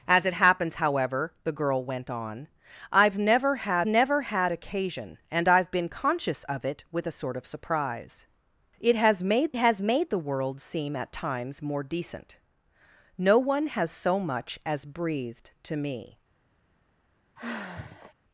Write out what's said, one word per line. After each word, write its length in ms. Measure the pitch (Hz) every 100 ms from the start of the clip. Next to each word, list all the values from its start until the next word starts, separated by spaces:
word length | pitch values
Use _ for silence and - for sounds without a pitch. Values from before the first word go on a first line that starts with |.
| -
As 180 | 180
it 80 | 170
happens, 420 | 175 185 185 165
however," 580 | - 160 139 131 131 160 _
the 80 | 170
girl 340 | 151 147 131
went 240 | 127 127 127
on, 380 | 120 110 107 147 _ - - -
"I've 280 | 190 208 196
never 480 | 208 240 277 262 202
had 200 | 175 175
never 460 | 220 254 285 247
had 200 | 208 180
occasion, 680 | 170 - 202 190 139 101 - _
and 180 | 165 170
I've 240 | 180 180
been 180 | 180 170
conscious 540 | - 277 339 - 143
of 200 | - 139
it 200 | 131 151 -
with 140 | 170
a 160 | 170 -
sort 160 | 135 127
of 80 |
surprise. 800 | - 143 - 160 139 - - - - _ _ _ _ _
It 160 | 233
has 280 | 226 220 190
made 300 | 185 226 311 240
has 260 | 233 202
made 280 | 202 262 339
the 160 | 190
world 360 | 143 135 135 139
seem 360 | - 165 143 147
at 160 | -
times 480 | - 160 127 127 139
more 220 | 147 143
decent. 560 | 139 170 165 80 - - _ _ _ _ _ _ _ -
No 200 | 185 226
one 280 | 262 277 302
has 240 | 220 165
so 280 | - 180 196
much 400 | 180 123 - -
as 220 | 160 147 147
breathed 640 | 156 170 151 120 117 - _
to 120 | - 151
me. 420 | 143 123 - - _ _ _ _ _ _ _ _ _ _ _ - 233 226 190 175 - - - _ _